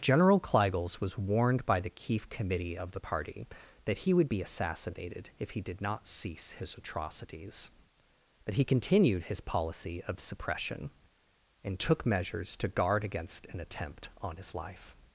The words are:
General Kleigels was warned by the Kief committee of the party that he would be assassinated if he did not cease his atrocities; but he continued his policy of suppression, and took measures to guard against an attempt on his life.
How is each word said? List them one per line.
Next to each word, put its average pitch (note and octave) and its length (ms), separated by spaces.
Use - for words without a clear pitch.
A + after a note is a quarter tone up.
General F3+ 380
Kleigels F#2+ 600
was G2 200
warned A#2 480
by F#2+ 120
the F#2 100
Kief - 380
committee F2 480
of F#2 160
the F#2+ 80
party - 520
that G2+ 140
he F#3 160
would E3+ 140
be G2 120
assassinated F2 920
if A2 100
he G#2+ 100
did F#2+ 200
not G2+ 260
cease - 460
his - 240
atrocities; - 960
but G#2 100
he C#3 100
continued C3 600
his - 160
policy E2+ 640
of - 180
suppression, - 680
and F#2+ 160
took - 240
measures F#2 520
to - 120
guard G2+ 360
against G2 420
an - 120
attempt - 520
on E2+ 160
his F#2 180
life. F2 420